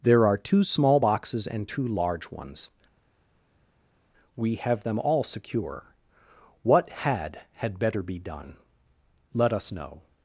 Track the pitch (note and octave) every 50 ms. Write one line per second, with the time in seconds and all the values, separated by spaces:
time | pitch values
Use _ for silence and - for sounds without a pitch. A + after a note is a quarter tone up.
0 | - A#2+ A#2+ A#2 A2+ G#2 G2+ G2+ _ - G3 G3+ G3 - - - C#3+ C3+ C#3+ C#3+
1 | B2 G#2+ G#2 G#2 - - - A2+ G#2+ - - A2 G#2 - - - B2+ A#2+ G#2+ F#2
2 | F2 F2 F2 E2 - - - - - C#2 C#2 - - - _ _ _ _ _ _
3 | _ _ _ _ _ _ _ _ _ _ _ _ _ _ _ _ _ _ _ _
4 | _ _ _ _ _ _ _ A#2+ A2+ A2+ A2+ G#2+ - B2 A#2+ A2 - A#2 G#2 A2
5 | - C#3+ D#3+ D3 B2 - - - - - - A#2 F2+ D2+ C2+ - - _ _ _
6 | _ _ _ _ _ _ - - - _ _ _ _ A2 C#3 F3 E3+ - - -
7 | - D3+ C3 F#2+ D#2 D2+ - - - _ _ - - A2+ F#2+ F#2+ A#2 A2 - G#2
8 | F2 F2+ F#2 F2 F2+ F#2 D#2 D2 C#2+ C#2 D2+ _ _ _ _ _ _ _ _ _
9 | _ _ _ _ _ _ - A#2 A#2 A#2 A2 G2 - - G2+ E2+ D2 C#2 C#2+ D#2+
10 | _ _ _ _